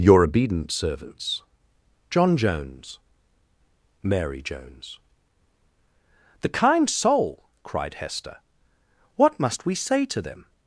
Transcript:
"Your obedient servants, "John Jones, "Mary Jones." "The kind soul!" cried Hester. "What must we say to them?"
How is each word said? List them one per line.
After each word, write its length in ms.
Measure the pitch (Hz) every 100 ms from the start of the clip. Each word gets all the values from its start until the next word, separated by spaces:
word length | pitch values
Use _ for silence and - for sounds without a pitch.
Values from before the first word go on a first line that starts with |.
"Your 220 | 92 95
obedient 480 | 82 92 123 87 73
servants, 720 | - 82 69 - - - - _ _ _ _ _ _ _
"John 280 | 175 180 165
Jones, 640 | 110 80 69 65 - - _ _ _ _ _ _ _ _ _ _
"Mary 400 | 98 95 78 67
Jones." 600 | 67 71 62 64 - - _ _ _ _ _ _ _ _ _ _ _ _ _ _
"The 80 | -
kind 400 | - 240 330 294
soul!" 600 | - 226 277 90 - _ _
cried 300 | - 82 73
Hester. 420 | - 78 - - - _ _ _ _ _ _ _
"What 240 | - 302 -
must 260 | 131 -
we 80 | 175
say 320 | 185 - 269
to 160 | 269 -
them?" 240 | 73 65 - _